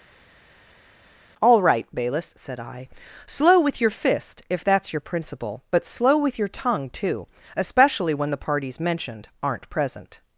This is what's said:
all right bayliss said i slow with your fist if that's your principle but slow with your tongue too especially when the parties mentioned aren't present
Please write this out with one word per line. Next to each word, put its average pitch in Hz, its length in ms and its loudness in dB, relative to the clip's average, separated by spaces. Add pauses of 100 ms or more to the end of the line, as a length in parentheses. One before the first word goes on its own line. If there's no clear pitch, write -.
(1400)
all 226 200 8
right 127 320 4
bayliss 127 440 -4
said 127 220 -10
i 123 280 -14 (380)
slow 349 340 6
with 285 200 0
your 226 100 4
fist - 580 -2
if 180 160 -4
that's 196 280 0
your 156 80 -4
principle 139 720 -8
but - 140 2
slow 262 320 2
with 285 220 -2
your 202 100 -2
tongue 160 420 -4
too 127 380 -4 (280)
especially 208 580 2
when 147 160 -2
the 147 60 -2
parties 139 440 -4
mentioned 165 480 -6 (140)
aren't 135 280 -4
present - 500 -6 (180)